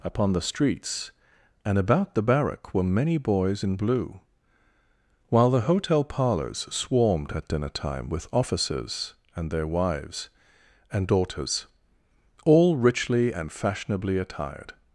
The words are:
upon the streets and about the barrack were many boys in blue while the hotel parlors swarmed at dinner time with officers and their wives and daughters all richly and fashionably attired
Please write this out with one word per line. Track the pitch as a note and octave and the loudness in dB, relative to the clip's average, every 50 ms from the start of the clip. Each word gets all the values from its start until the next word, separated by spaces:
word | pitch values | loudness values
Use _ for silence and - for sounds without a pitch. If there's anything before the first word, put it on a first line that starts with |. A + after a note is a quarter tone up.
| - | -6
upon | E2+ - - G#2 G2 F#2 | -4 -2 0 2 2 2
the | F2 | 0
streets | - - - - D3 C3+ F2 - - - - - - - _ _ _ _ _ _ _ _ _ _ _ | 0 -4 0 2 2 2 2 -2 -6 -10 -10 -10 -10 -14 _ _ _ _ _ _ _ _ _ _ _
and | G#2+ G2 | 0 2
about | G2 F#2+ G2 B2 F3+ G3+ - _ | 2 4 4 2 2 2 0 _
the | A2 G#2+ | 0 2
barrack | A#2 B2 C#3+ C#3 E2 - - - - - | 2 2 2 2 -2 -4 -8 -14 -4 -2
were | F#2+ F#2 | 0 2
many | F#2 F2+ G#2+ C#3 E3 E3 | 2 2 2 2 0 0
boys | D#3 C3 A2+ G2+ F#2+ F#2 F#2+ G2+ G2 | 0 0 0 0 2 2 0 -2 -2
in | - G2 F#2+ | -2 -2 -2
blue | F#2 G#2+ G#2+ B2+ B2 F#2 - - F#2+ _ _ _ _ _ _ _ _ _ _ _ _ _ _ _ _ _ _ _ _ _ _ | 0 0 0 0 -2 -2 -6 -10 -18 _ _ _ _ _ _ _ _ _ _ _ _ _ _ _ _ _ _ _ _ _ _
while | - A2+ A#2+ B2+ | 4 4 4 4
the | C3 B2+ | 4 2
hotel | G#2+ C3+ F3 G3 - - E3 D3+ C3+ | 2 2 0 0 2 0 0 0 0
parlors | - - - C3 B2 A2 D#2 C2+ A#1 A1 - - - | -2 -2 -2 0 0 0 0 -2 -4 -8 -10 -10 -8
swarmed | - - - - C3 B2 A#2+ A2 F#2 D#2 C#2+ C#2 | -8 -8 -4 0 2 2 4 4 2 0 -2 -4
at | - D#2 - - | -8 -8 -4 -4
dinner | E2 D2+ D2 C2+ | -4 -4 -4 -6
time | _ - - D2 C2+ C2 A#1+ C2 | _ -6 -6 -6 -6 -6 -6 -6
with | D2 D#2+ - - | -6 -6 -6 -2
officers | - B2 B2+ - - - - - D2+ C2 A#1 A1+ - - - - - _ _ _ _ | -2 -2 0 0 -2 -4 -2 -4 -4 -6 -6 -8 -10 -10 -10 -12 -14 _ _ _ _
and | F2 E2 D#2 | -8 -6 -4
their | E2 D#2+ D#2 | -2 -4 -2
wives | D#2 D#2+ F2 F#2 F#2 D#2+ C#2 D2 D#2 - - - - _ _ _ _ _ _ _ _ _ _ _ _ | -2 0 0 0 0 -2 -4 -6 -10 -12 -12 -14 -14 _ _ _ _ _ _ _ _ _ _ _ _
and | - G#2 F#2+ | -2 -2 2
daughters | F2+ G#2+ F#2+ F#2 F2+ - - C2+ - - - - _ _ _ _ _ _ _ _ _ _ _ _ _ _ _ _ | 2 2 2 2 0 -4 -8 -6 -6 -6 -6 -8 _ _ _ _ _ _ _ _ _ _ _ _ _ _ _ _
all | E3 D3+ E3 E3+ F3+ D#3+ | 6 6 8 8 4 4
richly | B2+ A#2 A#2+ B2 - - - B2 A#2+ A#2+ A#2+ | 4 4 4 4 2 -2 0 0 2 2 0
and | G#2 F2 D#2+ D2+ | 0 -4 -6 -6
fashionably | - - - G2+ G2 - - - G#2+ F#2 G2+ G2 F#2+ | -8 -4 -2 -2 -2 -4 -4 -4 -4 -2 -2 -2 -2
attired | F#2+ F#2 - - - D2+ C#2 C#2+ - - - - _ _ _ | -2 -2 -4 -6 -8 -8 -8 -8 -12 -16 -18 -20 _ _ _